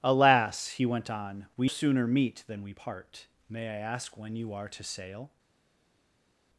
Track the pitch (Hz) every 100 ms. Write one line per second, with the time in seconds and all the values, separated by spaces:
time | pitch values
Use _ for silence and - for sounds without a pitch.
0 | 135 135 139 127 107 - - - 123 120
1 | 113 107 101 101 101 - 131 - 151 131
2 | 120 135 123 - - 104 101 98 - 95
3 | - - - _ _ 113 113 107 110 120
4 | - - 107 113 113 101 104 - 101 -
5 | 92 101 139 _ _ _ _ _ _ _
6 | _ _ _ _ _